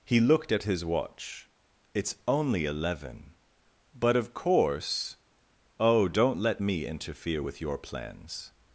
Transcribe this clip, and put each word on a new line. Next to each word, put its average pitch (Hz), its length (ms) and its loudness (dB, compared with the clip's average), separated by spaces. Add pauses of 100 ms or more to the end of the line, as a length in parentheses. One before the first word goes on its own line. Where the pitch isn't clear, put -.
He 120 160 4
looked 139 320 4
at 107 120 2
his 90 200 -2
watch. - 640 -6 (440)
"It's - 220 -2 (120)
only 131 380 0
eleven, 73 720 -6 (640)
but 120 180 2
of 117 180 0
course' 85 840 0 (600)
"Oh, 113 300 4
don't 104 320 2
let 104 220 0
me 98 260 0
interfere 78 560 -4
with 69 200 -6
your 73 160 -2
plans." - 760 -12 (240)